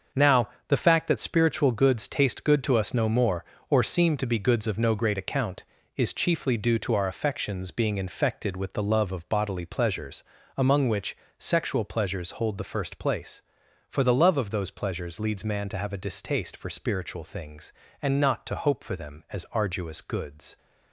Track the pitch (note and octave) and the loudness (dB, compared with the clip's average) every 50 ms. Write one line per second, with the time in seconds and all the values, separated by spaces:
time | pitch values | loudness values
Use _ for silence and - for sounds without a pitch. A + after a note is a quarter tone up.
0 | _ _ _ C3+ C#3+ D3 C3+ B2 A2+ - - _ _ _ C#3+ - - E3+ E3 D#3+ | _ _ _ 4 6 6 6 6 4 0 -6 _ _ _ 0 4 6 4 4 4
1 | - - C#3 - - - - E3 E3 D#3+ - - D3+ C3+ A#2 G#2 C3+ C3+ B2+ A2 | 4 0 0 0 0 0 2 2 2 2 2 2 2 2 4 4 4 4 4 2
2 | - - - - C#3 B2 - - - - D3 C#3+ B2+ - C3 A2+ G#2 - - A#2+ | -2 -4 0 2 2 2 2 -2 2 2 2 2 4 2 2 2 2 0 0 0
3 | A2+ A2 A2 B2 B2 G#2+ F2+ E2+ - - - - _ _ - B2+ A#2+ - - F3+ | 2 2 2 2 2 2 0 -2 -6 -12 -20 -20 _ _ 2 4 4 4 2 2
4 | F3 E3+ D3+ - C3+ A#2 A#2+ G#2+ G2 B2+ A#2+ A2+ - A2+ G2 G#2+ A#2 A2+ A2 G#2 | 4 2 2 0 0 -2 -2 0 2 2 2 2 2 -2 0 0 2 0 2 2
5 | A2+ A2 G2+ F#2+ - - - C#3+ A#2+ G2 F2+ - - _ _ _ _ _ _ - | 0 0 0 -2 -4 -4 -2 -2 -2 -2 -6 -10 -16 _ _ _ _ _ _ -2
6 | B2+ - - - - F#3 E3+ - - C#3 B2 A2 G2 A#2+ A#2 A2 - - A#2 G2+ | -2 -2 0 0 0 0 0 0 0 -2 -2 0 2 0 0 2 0 0 0 0
7 | G2 F#2+ - - - C#3+ - - - - G2+ F#2 F#2 F2 - - A2+ G#2+ G#2 G2 | 0 -2 -2 -2 -2 -2 -2 -2 -6 -4 -4 -4 -4 -4 -2 -2 0 0 0 -2
8 | F#2+ F#2 - - D3 B2+ - _ - G2+ F2 F#2 F#2+ F#2 - - G2+ G#2 A2 A2 | -4 -6 -2 -2 -2 -2 -2 _ -6 -4 -4 -4 -6 -4 -4 -2 0 2 2 2
9 | G#2+ F2 F#2+ F2 - _ G#2+ G#2 G#2 G#2 F#2+ F2+ E2+ - - - A#2+ A2 F2+ D#2 | 2 0 -2 -8 -4 _ 0 0 0 0 -2 -4 -6 -6 -2 0 0 0 0 -4
10 | D2 C#2 - - - _ _ _ _ _ _ - C3 C3 C#3 D3 C#3 A#2+ A2 G#2 | -8 -10 -10 -12 -12 _ _ _ _ _ _ 0 2 4 4 2 2 0 0 -2
11 | - - - _ _ _ _ _ - - - E3 - - - B2 G#2 _ - A2+ | -2 -6 -12 _ _ _ _ _ 0 0 0 0 0 0 -2 -2 -2 _ -2 -2
12 | G#2 F#2 G2 F#2 F2 - - - A2+ A2 G2+ F#2+ F#2+ - - G#2+ F#2 - - _ | -2 0 -2 -4 -6 -6 -4 -2 -2 -2 -2 -4 -8 -4 -4 -4 -4 -4 -8 _
13 | - C#3+ A#2 E2+ - - - - _ _ _ _ _ _ _ _ _ _ - - | -4 -2 -2 -2 -6 -10 -12 -12 _ _ _ _ _ _ _ _ _ _ -2 0
14 | B2+ B2 B2 C3 D#3+ F#3 E3 C#3+ A#2 G2+ A2 G#2 G2 - _ - - G2 F2+ E2+ | 2 2 4 6 4 4 4 2 -2 0 -2 -2 -2 -2 _ -4 -4 -4 -2 -4
15 | F2+ E2+ - - G#2+ A2 G#2+ G2 - A2 G#2 G2+ G2+ G2 - F2+ G2 G2+ G2+ F#2+ | -6 -6 -4 -4 -2 -2 -2 -2 -2 -2 -2 -2 -4 -4 -4 -4 -4 -4 -4 -4
16 | - G2 - - - - D3 A#2+ F2+ - - - - F#2 - - _ B2 G#2 F#2 | -4 -2 -4 -4 -2 -2 -4 -2 -2 -4 -6 -6 -8 -8 -8 -4 _ -2 -2 -2
17 | E2+ - - F2 E2 - - F#2+ D#2 D2 - - - - _ _ - - _ _ | -4 -6 -8 -10 -10 -8 -8 -10 -8 -8 -10 -10 -12 -12 _ _ -20 -20 _ _
18 | - C#3 C#3 C#3 D3 C#3 A#2+ - _ - G2+ E2 - D3+ C#3+ - - - G2 D#2+ | -2 0 2 2 2 2 0 -2 _ -6 -6 0 0 0 0 0 -4 -8 -6 -6
19 | D#2 D2 D2 D#2 _ _ - F#2 - - - A2+ G#2+ G2 F2 - F2 E2 D#2 - | -6 -10 -12 -14 _ _ -6 -6 -6 -2 0 0 0 0 -2 -4 -6 -4 -6 -6
20 | - - - G2+ E2 D2 C#2 D#2 - - - _ _ _ _ _ _ _ | -4 -4 -4 -4 -4 -6 -10 -10 -10 -10 -10 _ _ _ _ _ _ _